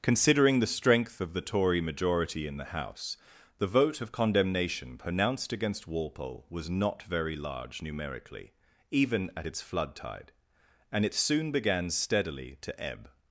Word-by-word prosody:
Considering 135 +2 +7
the 110 - +3
strength 120 -3 +3
of 90 -3 -5
the 90 - -2
Tory 95 -5 +2
majority 80 -1 -1
in 70 -1 -8
the 70 - -8
House - - -6 0.4
the 100 - +1
vote 140 +6 +4
of 115 -1 -7
condemnation 95 - +1
pronounced 100 +9 -1
against 105 -4 -3
Walpole 80 -2 -7
was 85 -2 -7
not 100 +4 -1
very 80 -3 -2
large 70 -4 -8
numerically, 75 -3 -9 0.4
even 115 -10 +2
at - - -7
its - - -5
flood - - -4
tide, - - -12 0.6
and 105 0 +1
it 105 - 0
soon 150 +1 +3
began 100 -11 +1
steadily 80 -6 -1
to - - -9
ebb. - - -8
95 Hz, 155 wpm, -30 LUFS, 80-115 Hz, 0.6 s, Considering